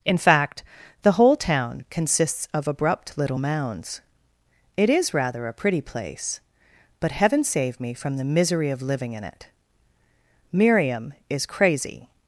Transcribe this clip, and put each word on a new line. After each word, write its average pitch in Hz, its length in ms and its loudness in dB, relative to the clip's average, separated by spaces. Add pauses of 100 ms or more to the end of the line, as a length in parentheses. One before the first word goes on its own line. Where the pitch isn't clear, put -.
In 180 120 2
fact, 151 460 4 (400)
the 202 100 6
whole 240 220 8
town 127 540 -2
consists - 640 -2
of 147 140 -2
abrupt 151 500 -2
little 135 220 -2
mounds. 135 640 -4 (760)
It 208 120 4
is 330 260 2
rather 123 320 -2
a 117 60 -6
pretty 185 280 0
place; - 580 -8 (640)
but 160 100 0
Heaven 269 320 -2
save 127 380 -4
me 120 120 -8
from 139 220 -8
the 135 80 -6
misery 156 480 0
of 127 100 -6
living 131 300 -6
in 107 140 -10
it! - 220 -16 (1040)
Miriam 156 600 2 (140)
is 139 160 -2
crazy 139 600 0 (200)